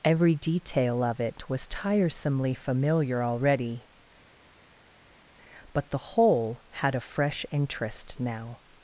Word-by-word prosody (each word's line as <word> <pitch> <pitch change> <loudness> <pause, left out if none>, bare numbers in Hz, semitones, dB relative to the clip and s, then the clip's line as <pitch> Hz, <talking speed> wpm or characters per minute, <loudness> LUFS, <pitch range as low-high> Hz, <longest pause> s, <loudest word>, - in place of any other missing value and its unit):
Every 165 +1 +6
detail 140 -6 +1
of 120 -1 -1
it 115 -1 -4
was 130 -1 -3
tiresomely 150 -10 0
familiar 135 0 +1
already, 120 -1 0 1.9
but 145 -1 -2
the 140 0 -6
whole 120 - +4
had 135 -1 -1
a 125 - -2
fresh 145 +3 -1
interest 135 -6 -4
now. 115 -1 -6
135 Hz, 110 wpm, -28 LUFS, 120-150 Hz, 1.9 s, Every